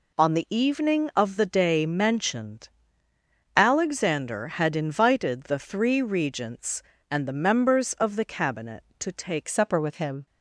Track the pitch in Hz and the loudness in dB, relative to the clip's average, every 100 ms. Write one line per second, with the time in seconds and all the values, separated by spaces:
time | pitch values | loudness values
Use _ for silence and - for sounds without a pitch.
0 | _ - 160 160 - 220 269 285 302 311 | _ 2 2 2 0 0 0 0 0 0
1 | 302 - 202 190 202 196 175 160 156 170 | 0 0 0 0 0 2 2 2 0 0
2 | 214 226 - 120 107 110 - _ _ _ | 0 0 -4 -6 -10 -14 -20 _ _ _
3 | _ _ _ _ _ - 214 285 330 285 | _ _ _ _ _ 4 4 4 0 0
4 | 196 147 123 107 127 - 160 156 156 147 | 0 0 -2 -6 -6 -2 0 0 -2 2
5 | 233 262 151 123 - 139 - 196 233 262 | 4 4 0 -4 -2 -4 -4 -2 0 0
6 | 247 190 147 - 117 117 - - _ _ | 0 0 -2 -4 -8 -8 -8 -10 _ _
7 | _ 147 131 139 180 233 247 262 247 - | _ -2 -2 0 2 2 4 2 0 -2
8 | 220 208 214 - 156 113 113 110 _ _ | -2 0 -6 -2 -2 -2 -10 -14 _ _
9 | - - - 156 - - 208 170 151 - | -10 -10 -6 -6 -2 -2 2 0 -2 -4
10 | 151 139 139 _ | -6 -6 -12 _